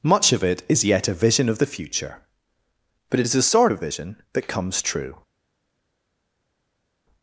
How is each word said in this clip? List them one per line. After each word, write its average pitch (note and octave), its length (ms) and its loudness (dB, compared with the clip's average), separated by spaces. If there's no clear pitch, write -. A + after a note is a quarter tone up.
Much F3+ 300 4
of G#2+ 100 0
it F2+ 240 0
is - 160 2
yet G2 240 2
a G#2 60 -2
vision A2+ 340 2
of A2+ 120 -2
the C3 80 4
future, - 540 -10
but A#2+ 80 2
it B2 80 0
is B2 100 -2
a B2+ 60 4
sort A3+ 320 4
of F#2+ 100 -2
vision E2 360 -8
that C3+ 140 -2
comes F#2 360 -4
true. C2+ 340 -6